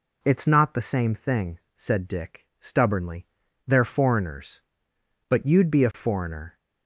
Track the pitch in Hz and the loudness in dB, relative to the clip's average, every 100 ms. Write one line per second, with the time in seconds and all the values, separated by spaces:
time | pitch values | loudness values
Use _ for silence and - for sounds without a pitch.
0 | _ _ 143 131 - 151 151 - - 131 | _ _ 0 0 4 4 2 -2 -2 -2
1 | 117 107 - 123 90 85 _ - - 107 | -2 -2 -2 -2 -4 -10 _ -14 -2 -2
2 | 90 90 80 - _ _ - - 117 101 | -2 -8 -8 -18 _ _ -4 0 2 0
3 | 87 85 - _ _ _ - 131 120 - | -4 -10 -16 _ _ _ 0 2 2 0
4 | 135 113 87 69 - - _ _ _ _ | 2 2 -2 -10 -16 -20 _ _ _ _
5 | _ _ _ 120 131 175 170 147 123 - | _ _ _ -2 2 2 4 2 2 0
6 | 120 98 85 80 80 _ _ _ | -4 -4 -4 -8 -12 _ _ _